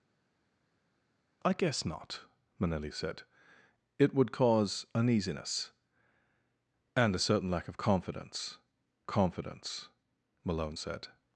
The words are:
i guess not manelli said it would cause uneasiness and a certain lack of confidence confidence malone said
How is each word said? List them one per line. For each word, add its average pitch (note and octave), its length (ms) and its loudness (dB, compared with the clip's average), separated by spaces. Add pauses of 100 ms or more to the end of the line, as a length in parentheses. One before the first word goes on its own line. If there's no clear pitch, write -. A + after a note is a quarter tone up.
(1400)
i F#3 80 4
guess D#3+ 320 0
not - 360 -6 (360)
manelli D#2 360 0
said - 300 -8 (760)
it C#3 160 4
would C3 160 4
cause A2 640 2
uneasiness A2+ 800 0 (1200)
and G#2+ 220 4
a - 80 -2
certain F#2+ 260 2
lack E2+ 160 -2
of F#2+ 100 -12
confidence - 800 -2 (480)
confidence - 840 -2 (540)
malone D#2+ 340 -4
said - 320 -10 (280)